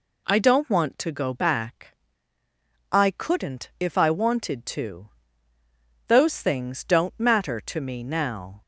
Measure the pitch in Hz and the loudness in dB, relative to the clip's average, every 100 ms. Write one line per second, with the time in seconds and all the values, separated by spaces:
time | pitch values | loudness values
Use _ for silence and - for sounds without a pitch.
0 | _ _ - 208 247 262 302 190 156 - | _ _ -2 2 4 2 2 0 0 -4
1 | 170 143 131 123 175 127 113 _ - _ | -8 -4 -6 0 0 0 -4 _ -20 _
2 | _ _ _ _ _ _ _ _ _ 202 | _ _ _ _ _ _ _ _ _ 4
3 | 202 - - 359 156 131 - _ 180 - | 4 0 -2 -2 -2 -8 -12 _ -2 2
4 | 160 160 226 240 - 127 - - 113 87 | 2 2 0 0 -4 -8 -6 -6 -6 -8
5 | 104 _ _ _ _ _ _ _ _ _ | -18 _ _ _ _ _ _ _ _ _
6 | - 233 311 - 190 135 127 127 - 165 | 4 4 4 0 -2 -2 -4 -10 2 2
7 | 180 - 233 220 180 117 - 160 135 123 | 2 -2 2 2 0 -6 -6 -6 -6 -8
8 | 120 160 139 107 92 104 | -6 -4 -4 -6 -10 -16